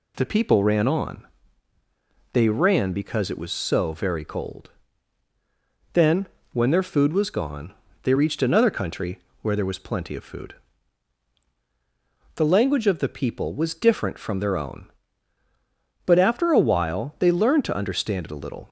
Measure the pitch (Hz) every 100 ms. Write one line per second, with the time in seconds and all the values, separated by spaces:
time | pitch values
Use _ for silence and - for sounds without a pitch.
0 | _ - 131 208 226 104 104 107 117 156
1 | 95 - - _ _ _ _ _ _ _
2 | _ _ _ 127 110 110 185 175 95 92
3 | 104 113 92 - 85 - - 127 85 78
4 | 95 82 78 92 53 - - _ _ _
5 | _ _ _ _ _ _ _ _ _ 175
6 | 156 175 196 _ _ 120 120 175 180 147
7 | 143 175 202 - 76 73 87 - _ _
8 | - 135 156 - 127 180 240 - 90 -
9 | 90 - _ _ 110 104 95 92 - 104
10 | 82 71 - - - - _ _ _ _
11 | _ _ _ _ _ _ _ _ _ _
12 | _ _ _ - 151 185 262 277 214 165
13 | 135 - 123 - 80 104 160 - 226 214
14 | 95 - - 98 101 87 69 50 - _
15 | _ _ _ _ _ _ _ _ _ _
16 | - 175 196 - 339 294 127 87 82 87
17 | 135 _ 180 175 226 311 - - 95 90
18 | - 95 80 73 69 50 -